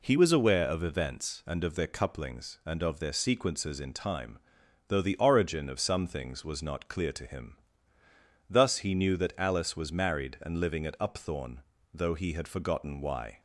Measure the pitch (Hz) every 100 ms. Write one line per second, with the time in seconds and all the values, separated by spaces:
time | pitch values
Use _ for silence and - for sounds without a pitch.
0 | - 139 175 160 110 92 71 82 85 76
1 | 73 57 - - - 85 85 82 80 -
2 | 98 - 69 60 - - 80 82 85 76
3 | 78 - - 120 92 80 78 71 67 -
4 | 101 78 57 55 _ _ _ _ _ 98
5 | 95 - 135 131 87 80 69 65 - 92
6 | 87 73 62 64 78 71 78 69 - -
7 | 80 - - 65 60 - _ _ _ _
8 | _ _ _ _ _ 110 131 - 101 95
9 | 95 90 90 - 95 90 82 - 76 85
10 | 95 76 67 - 80 85 87 80 78 -
11 | 104 - - 73 62 62 - _ _ -
12 | 85 82 90 80 80 95 87 80 73 71
13 | 71 65 55 -